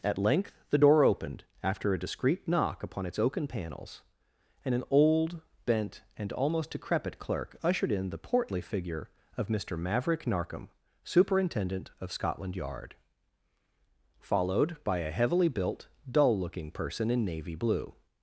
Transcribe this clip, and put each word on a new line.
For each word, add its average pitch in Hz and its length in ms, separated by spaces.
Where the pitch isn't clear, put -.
At 101 140
length 120 400
the 147 80
door 147 260
opened, 87 400
after 95 320
a 90 60
discreet 127 480
knock 156 360
upon 98 220
its 87 140
oaken 135 300
panels, - 540
and 131 80
an 123 180
old, 160 500
bent, 110 380
and 101 140
almost 160 400
decrepit - 480
clerk - 440
ushered 175 280
in 95 200
the 85 80
portly 240 420
figure 87 500
of 101 120
Mister 101 280
Maverick 117 480
Narkom, 92 440
Superintendent 107 960
of 90 140
Scotland 95 420
Yard, 69 400
followed 101 640
by 92 140
a 78 120
heavily 143 380
built, 101 400
dull 123 300
looking 82 320
person 107 400
in 123 140
navy 82 300
blue. 87 380